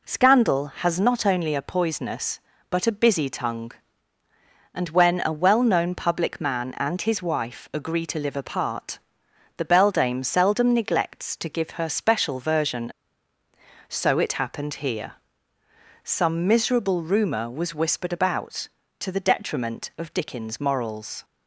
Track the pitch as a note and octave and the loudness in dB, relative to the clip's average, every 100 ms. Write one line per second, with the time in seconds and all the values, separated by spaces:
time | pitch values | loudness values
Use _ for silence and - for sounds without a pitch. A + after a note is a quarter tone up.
0 | - - B3+ C4+ G3 C#3 C#3+ - F3 E3 | -10 4 6 8 6 2 -2 0 0 2
1 | G#3+ B3 G3+ F#3 D#3+ C#3+ - F3+ E3+ D#3 | 2 2 2 2 0 -2 -2 0 0 -2
2 | A2 A#2+ - - _ _ _ F#3 A3+ G3+ | -6 -4 -6 -8 _ _ _ 0 0 4
3 | A#3 F3 C#3 - B2 A#2 A#2 - _ _ | 4 4 -2 -2 -4 -4 -8 -14 _ _
4 | _ _ _ _ _ _ _ - E3+ E3+ | _ _ _ _ _ _ _ -6 0 4
5 | F3 F3+ - D3+ F3+ A3 B3 F3+ F3 F3+ | 4 4 -2 2 4 4 4 4 2 0
6 | F3 E3+ E3+ - D3+ B2+ B2 - C#3 F3+ | -2 0 -2 -2 -4 -2 -4 -4 -4 -2
7 | - G#3+ F3 C#3+ A#2 - - D3+ D3+ E3 | -2 -2 -2 -2 -4 -8 -8 -6 -2 -4
8 | E3 D#3 C#3+ C3+ - F#3+ C3+ A2+ - - | -2 -4 -2 -4 -6 -4 -2 -4 -8 -16
9 | _ _ _ _ _ - D#3+ F3+ G3+ F3 | _ _ _ _ _ -10 4 6 6 4
10 | B2+ B2 C3 F3+ F#3+ G#3 A#3+ A#3+ G3+ D#3+ | 0 0 0 2 2 4 4 2 2 0
11 | - - - - D#3+ - D#3+ - D#3+ - | -2 -8 -12 -8 -6 -4 -4 -4 -4 0
12 | - A3+ - C3 C#3 D#3+ D3+ B2 A#2 - | 0 0 -2 -4 0 0 0 -4 -8 -12
13 | _ _ _ _ _ _ - - - - | _ _ _ _ _ _ -20 -20 -12 -2
14 | D#3 C#3 - - B2+ - D3 - C#3+ A2 | 0 2 0 -2 -4 -4 -6 -4 -4 -4
15 | G2+ - _ _ _ _ _ _ - _ | -8 -14 _ _ _ _ _ _ -20 _
16 | - - E3+ E3 F3 A3+ - B3 G3 F3 | -8 0 0 2 2 2 2 0 2 -2
17 | D#3+ G#3 G3+ A2+ A#2 C3 E3+ D3+ D#3+ - | 0 0 2 0 -4 -4 -6 -2 -2 -2
18 | F3 F3 F#3 C3 - - - _ _ _ | -4 -2 0 -2 -6 -10 -12 _ _ _
19 | - F#3 F#3 - - C#3 A#2 A2+ - - | -6 0 2 0 0 -4 -4 -6 -10 -10
20 | E3 - - B2 A2 G#2+ C#3+ C3+ A2+ G#2+ | -6 -4 -4 -6 -8 -2 0 0 -2 -6
21 | G#2+ - - _ | -10 -14 -16 _